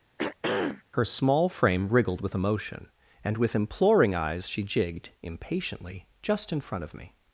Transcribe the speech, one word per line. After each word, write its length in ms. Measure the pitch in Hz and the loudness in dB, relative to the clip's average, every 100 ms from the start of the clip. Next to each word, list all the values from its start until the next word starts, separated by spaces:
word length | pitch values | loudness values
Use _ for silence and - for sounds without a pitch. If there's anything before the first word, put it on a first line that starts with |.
| _ _ - - - - 302 208 _ | _ _ -6 -2 -2 0 -2 -6 _
Her 100 | - | -2
small 440 | 120 - 135 143 180 | -2 2 2 4 2
frame 400 | - 104 90 98 | 2 2 4 4
wriggled 320 | 120 104 90 | 4 2 -2
with 160 | 98 95 | -2 0
emotion, 520 | 98 104 - - - _ _ _ | 0 0 -4 -12 -16 _ _ _
and 120 | 110 107 | -4 2
with 200 | 117 113 | 2 2
imploring 580 | 104 - 196 220 113 | -2 2 4 6 6
eyes 340 | 87 78 87 92 | 4 -2 -4 -4
she 160 | - | -6
jigged 460 | 101 - 87 85 - _ | -2 0 -2 -4 -14 _
impatiently 840 | - 82 - 185 - - 90 95 - _ | -12 -12 -6 -6 -6 -10 -12 -14 -18 _
just 320 | - 208 - | -4 -2 -2
in 80 | 156 | -6
front 220 | - 92 | -4 -8
of 120 | 76 | -8
me. 200 | - - _ _ | -12 -18 _ _